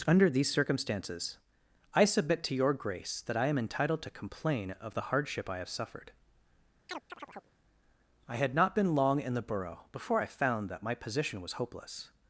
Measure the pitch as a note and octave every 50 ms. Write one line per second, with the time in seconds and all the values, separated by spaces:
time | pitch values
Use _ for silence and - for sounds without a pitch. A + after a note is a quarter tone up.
0 | - - E3 F#3+ G3 F3 B2 C3 C#3+ - - D3+ C#3 - C#3 C3 - - G#2+ G2
1 | - - F2 E2+ - - - - _ _ _ _ _ _ _ _ _ _ - D#3
2 | G#3 G3+ - A3 D#3+ D3 E3+ D#3+ D#3+ - C#3 B2+ C3 C#3 C#3+ C3 - G#2+ F#2 F2
3 | - - - - - - A2+ A2+ B2 D3 D3+ C3+ A2+ G#2 - - C#3+ D3 D#3+ D#3
4 | - - _ - G#2+ G2 - - - D#3+ D3 A#2 G2 F#2 F#2 - - A2 - A2
5 | - - - C#3 D3 - - A2+ G2 - F#2 F#2 F2+ - - - A2+ - - -
6 | - - - _ _ _ _ _ _ _ _ _ _ _ _ _ _ - F4+ D4+
7 | _ _ F4+ - D4+ - - - _ _ _ _ _ _ _ _ _ _ _ _
8 | _ _ _ _ _ - A#2+ A#2 C#3 B2+ B2 D#3 F3+ G3 - G#3+ G3+ F3+ D#3+ C#3+
9 | C3+ C3+ C#3 D3 G#2 B2+ B2 A#2+ A2+ - A2 G2 F#2 E2+ - - - _ - B2+
10 | - - A#3 A3 G#2+ - - - C#3+ C3 A#2 G#2+ G#2 F2+ F#2 - G2+ A2+ A#2+ -
11 | - A#2 G#2+ C#3 D3 - - G2 F2 - - - B2 - - F2+ - - - -
12 | - - _ _ _